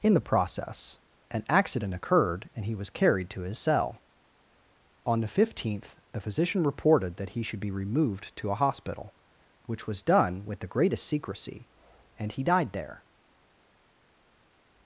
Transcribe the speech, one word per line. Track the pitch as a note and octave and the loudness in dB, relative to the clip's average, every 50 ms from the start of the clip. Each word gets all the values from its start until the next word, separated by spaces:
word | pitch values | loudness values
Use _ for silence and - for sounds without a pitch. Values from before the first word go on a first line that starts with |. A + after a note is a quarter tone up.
In | - G#3+ G#3 | 6 6 4
the | C#3+ | 4
process | - - - E2+ F2+ F2 - - - - A2+ - - - - - _ _ _ _ _ _ | 4 4 2 2 2 2 -2 -4 -4 -4 -4 -2 -2 -2 -6 -10 _ _ _ _ _ _
an | - A2 - | -4 -4 0
"accident" | - C#3+ F#3 G3 - - B2+ - G2 F2+ | 2 2 2 2 2 -2 -2 -2 -2 -4
occurred | F2+ - - F3+ E3+ A#2 F2+ E2+ G2 - - _ | -6 0 4 4 4 4 4 0 -4 -6 -10 _
and | B2 F#2+ | -6 -4
he | A2 A2+ | -4 -4
was | F#2+ G2+ - | -4 -6 -8
carried | _ - G3 F3 A2+ F#2+ F#2 F#2 | _ 2 4 4 4 2 -2 -4
to | - F#2+ | -6 -6
his | F2+ F2+ G#2 | -6 -4 -2
cell. | - - D#3 D3+ A2+ D2 B1 - - _ _ _ _ _ _ _ _ _ _ _ _ _ _ _ _ _ _ _ _ _ | 0 2 2 2 2 2 -2 -4 -14 _ _ _ _ _ _ _ _ _ _ _ _ _ _ _ _ _ _ _ _ _
On | B2 A#2 A2+ | 0 0 0
the | A2 | 0
fifteenth | G#2+ - - G#3 A#2 - - - A2+ G#2 G2+ - - - _ _ _ | 0 2 2 2 2 0 -4 -4 -4 -4 -4 -8 -14 -20 _ _ _
the | - | -8
physician | - - A2 G2+ - F3 F3 - F#3+ D#3+ | -6 -6 -2 0 0 0 0 0 0 0
reported | C#3+ C3+ - - D3+ D#3+ B2+ F#2+ F2+ E2+ | 0 -2 2 6 6 6 6 4 0 -4
that | - G2 F#2+ - | -6 -10 -6 -4
he | A#2+ | -6
should | A2+ - - G2+ | -4 -4 -6 -6
be | G#2 G2+ | -4 -4
removed | F#2+ G2 G2 G2+ A2 D3+ D#3+ A#2+ G2 G2+ - - _ | -4 -4 -4 0 0 0 0 0 -2 -6 -10 -14 _
to | - - G2+ | -6 -4 -4
a | G2+ | 0
hospital, | F#2+ C3+ C#3 - - _ G2 - - - G2+ _ _ _ _ _ _ _ _ _ _ _ | 2 2 0 0 -4 _ -8 -8 -8 -10 -14 _ _ _ _ _ _ _ _ _ _ _
which | - A2+ - - | -8 -8 -6 -6
was | - G#2+ G2+ | -6 -6 -2
done | - - F3+ G3+ B2 F2+ F2+ F#2+ G2+ | 2 4 4 4 4 2 -2 -6 -6
with | A2 G#2 - | -8 -8 -8
the | - F#2 - | -8 -4 2
greatest | - D3+ F#3+ B2 - - | 2 2 2 2 -2 -2
secrecy | - D3+ D3 - - - - - - - A2 A#2+ _ _ _ _ - - _ _ _ _ | -2 -2 -4 -4 -6 -8 -6 -8 -8 -8 -12 -18 _ _ _ _ -20 -20 _ _ _ _
and | - G#2+ G#2 | -8 -8 -6
he | - - | -4 -2
died | C3+ D#3+ F3+ F#3 D#3+ G2+ F#2 | 0 2 2 2 2 0 -4
there. | F#2+ D2+ - - - _ _ _ _ _ _ _ _ _ _ _ _ _ _ _ _ _ _ _ _ _ _ _ _ _ _ _ _ _ _ _ _ _ _ _ _ _ | -8 -8 -8 -12 -16 _ _ _ _ _ _ _ _ _ _ _ _ _ _ _ _ _ _ _ _ _ _ _ _ _ _ _ _ _ _ _ _ _ _ _ _ _